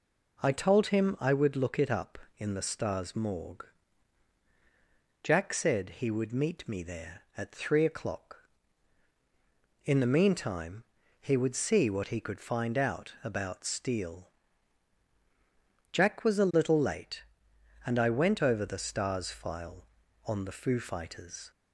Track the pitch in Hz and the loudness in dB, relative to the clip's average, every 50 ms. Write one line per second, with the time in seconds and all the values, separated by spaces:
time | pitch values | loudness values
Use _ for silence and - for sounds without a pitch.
0 | _ _ _ _ _ _ _ - - 139 135 - - 190 196 214 202 - 202 196 | _ _ _ _ _ _ _ 0 0 0 0 2 4 6 6 6 6 4 2 2
1 | 196 190 - - - 131 143 139 147 143 135 139 131 120 - - 143 123 120 92 | 2 2 0 0 2 2 2 4 2 2 2 0 -2 0 0 0 0 0 0 -4
2 | 85 _ _ - - _ _ _ 104 104 101 95 - - - - 117 104 98 95 | -4 _ _ -20 -20 _ _ _ -4 -4 -4 -2 -4 -6 -6 -4 -2 -2 -2 -2
3 | 90 - - 113 110 104 95 82 82 80 87 - - - _ _ _ _ _ _ | -4 -6 -6 -4 -2 -2 -4 -4 -6 -10 -14 -16 -18 -20 _ _ _ _ _ _
4 | _ _ _ _ _ _ _ _ _ _ _ _ _ _ _ _ _ _ _ _ | _ _ _ _ _ _ _ _ _ _ _ _ _ _ _ _ _ _ _ _
5 | _ _ _ _ - - 151 180 196 - - - - 170 127 101 92 95 - - | _ _ _ _ 0 2 2 2 2 -2 -8 0 2 2 2 2 -2 -6 -8 -4
6 | 127 113 107 110 113 107 117 131 143 165 175 - - - 110 90 85 87 87 82 | -2 -2 0 -2 -2 -2 0 -2 -2 -2 -4 -8 -8 -8 -6 -6 -6 -8 -10 -10
7 | 82 82 85 - _ _ _ - 101 - - - - - 151 151 160 156 - - | -12 -14 -16 -18 _ _ _ -10 -10 -10 -10 -10 -2 2 2 4 4 2 0 -4
8 | - 104 82 - _ _ - - _ _ _ _ _ _ _ _ _ _ _ _ | -6 -6 -6 -8 _ _ -20 -20 _ _ _ _ _ _ _ _ _ _ _ _
9 | _ _ _ _ _ _ _ _ _ _ _ _ _ _ _ _ _ - 143 139 | _ _ _ _ _ _ _ _ _ _ _ _ _ _ _ _ _ 2 2 4
10 | 127 120 127 156 190 202 180 - - 120 95 85 80 82 98 113 - _ _ _ | 4 4 4 6 6 4 4 2 -2 -4 -4 -4 -6 -8 -12 -14 -18 _ _ _
11 | _ _ _ _ - - 139 123 127 131 123 - - - 226 208 147 110 95 98 | _ _ _ _ 0 0 2 2 2 0 -2 -4 -2 2 4 4 4 4 2 0
12 | 98 - 120 110 - - 101 - - - 123 117 117 117 113 131 139 123 90 - | -2 -2 -4 -6 -4 -6 -8 -8 -4 -4 -2 -2 0 0 0 0 0 0 -2 -4
13 | 104 - - - - 117 95 101 98 92 92 _ - - - - - 131 123 107 | -10 -16 -20 -10 -10 -6 -4 -4 -4 -4 -8 _ -8 -8 -8 -4 -2 -2 -2 -2
14 | 92 85 82 90 92 _ _ _ _ _ _ _ _ _ _ _ _ _ _ _ | -2 -6 -8 -12 -18 _ _ _ _ _ _ _ _ _ _ _ _ _ _ _
15 | _ _ _ _ _ _ _ _ _ _ _ _ _ _ _ _ _ _ - - | _ _ _ _ _ _ _ _ _ _ _ _ _ _ _ _ _ _ 2 4
16 | 180 208 - - - 226 202 196 202 185 165 165 156 - 160 151 139 101 82 85 | 4 4 2 0 0 0 2 4 2 4 4 4 4 6 4 4 4 0 -2 -6
17 | - _ - - - _ _ _ _ _ _ _ _ _ - - - 131 120 120 | -10 _ -14 -16 -16 _ _ _ _ _ _ _ _ _ -20 -10 -4 0 2 2
18 | 117 117 113 127 160 190 214 - 156 131 117 107 101 92 98 92 - - - 113 | 2 2 2 2 2 2 2 2 2 2 2 2 -2 -4 -6 -8 -8 -6 -4 -2
19 | 101 98 95 92 87 - - - - 95 82 85 85 85 87 90 - _ _ _ | -2 -2 -2 -4 -6 -8 -12 -10 -8 -8 -8 -6 -8 -10 -12 -16 -20 _ _ _
20 | _ _ _ _ _ - 110 101 95 95 - - - 135 127 120 - - 98 87 | _ _ _ _ _ -4 -4 -4 -4 -6 -8 -6 -2 0 0 0 -2 -6 -6 -6
21 | 82 82 - - 90 87 - - - - _ _ _ _ | -6 -10 -12 -16 -14 -14 -16 -16 -16 -18 _ _ _ _